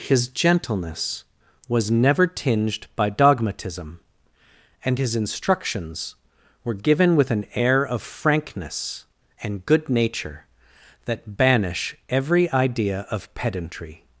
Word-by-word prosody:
His 125 -3 +3
gentleness 125 - 0 0.4
was 115 -2 +1
never 140 +10 +5
tinged 110 -10 -2
by 105 -2 +1
dogmatism, 100 - +1 0.8
and 130 -1 0
his 125 -4 -1
instructions 100 - -2 0.5
were 120 - -3
given 150 - +4
with 140 -3 +3
an 105 -3 -1
air 130 +3 +3
of 125 -4 -4
frankness 150 - -3 0.4
and 100 -3 -6
good 155 0 +3
nature 115 - -2 0.6
that 110 -3 -6
banish 115 -10 +2
every 165 +7 +2
idea 115 -7 0
of 105 -4 -7
pedantry. 85 -3 -7
115 Hz, 110 wpm, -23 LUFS, 100-135 Hz, 0.8 s, never